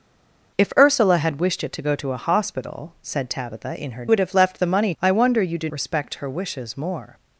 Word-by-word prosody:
"If - - +3
Ursula 245 -11 +7
had 160 -2 -2
wished 180 0 0
it - - -6
to - - -7
go 145 0 0
to 135 -2 -5
a - - -4
hospital," 170 - -2
said 135 -4 -4
Tabitha 120 -4 -6
in 140 -4 -6
her 120 +1 -11
would 225 - +4
have 190 0 -1
left 185 -1 +4
the 180 - +2
money. 190 +1 +1
I 185 0 +4
wonder 235 +2 +3
you 170 -2 -2
do 160 -1 -4
respect 145 +1 -3
her 140 - -7
wishes 130 - -6
more." 170 +4 -7
170 Hz, 220 wpm, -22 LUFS, 140-190 Hz, -, Ursula